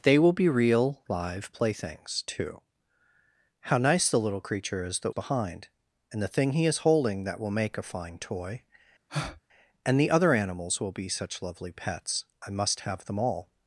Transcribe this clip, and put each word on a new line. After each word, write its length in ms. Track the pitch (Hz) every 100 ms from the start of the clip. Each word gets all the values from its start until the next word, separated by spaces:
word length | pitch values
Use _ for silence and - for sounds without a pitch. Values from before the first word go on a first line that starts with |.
They 140 | 139 147
will 160 | 170
be 160 | 180 180
real 540 | 123 117 117 131 143 -
live 440 | 92 87 92 -
playthings, 720 | - 113 104 82 73 - -
too. 360 | - - 78 82 _ _ _ _ _ _ _ _ _ _
How 120 | - 131
nice 320 | 135 180 -
the 100 | 123
little 220 | 107 98
creature 420 | - 101 - 95
is 180 | 90 92
that 120 | -
behind! 600 | - - 135 98 87 - _ _ _ _
And 100 | 110
the 60 | 101
thing 240 | - 135
he 160 | 151 165
is 180 | 151 160
holding; 380 | 156 123 98
that 160 | 95 95
will 100 | 107
make 300 | 107 110 -
a 120 | -
fine 280 | 92 85 85
toy. 420 | - 95 90 123 _ _ _ _ _ 151 - - _ _ _ _ 123
And 140 | 135
the 100 | 151
other 240 | 165 180
animals 460 | 117 101 90 87 -
will 100 | 104
be 180 | 92 95
such 320 | - 92 -
lovely 300 | 92 85 92
pets. 540 | - - 87 - - - _
I 60 | -
must 300 | 98 104 -
have 240 | - 95
them 160 | - 101
all." 280 | 123 87 - _